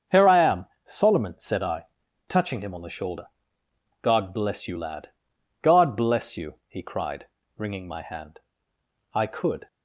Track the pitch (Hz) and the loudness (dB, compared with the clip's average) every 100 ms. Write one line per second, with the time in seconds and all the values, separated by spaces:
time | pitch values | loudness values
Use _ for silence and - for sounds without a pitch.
0 | _ 185 196 180 156 92 92 _ - - | _ 6 6 6 4 2 -6 _ -14 2
1 | 214 185 98 - - 98 90 82 - _ | 4 4 -2 -8 -4 -2 -2 -6 -10 _
2 | _ _ _ 185 180 113 98 87 85 - | _ _ _ -2 0 -6 -8 -10 -12 -8
3 | 92 85 - _ _ _ _ _ _ _ | -8 -8 -14 _ _ _ _ _ _ _
4 | 120 113 95 107 104 98 - 87 80 76 | 2 2 0 -4 -4 -4 -8 -8 -8 -10
5 | - _ _ _ _ _ 156 175 165 104 | -14 _ _ _ _ _ 4 6 6 2
6 | 117 117 - - 78 - _ 98 - 101 | 0 0 -2 -8 -10 -12 _ -14 -10 -8
7 | 78 71 - _ _ - 104 98 90 82 | -6 -8 -14 _ _ -10 -8 -8 -10 -12
8 | 78 80 76 - _ _ _ _ _ _ | -12 -14 -14 -20 _ _ _ _ _ _
9 | _ 110 110 - 170 76 - _ | _ -4 -4 -2 -4 -4 -10 _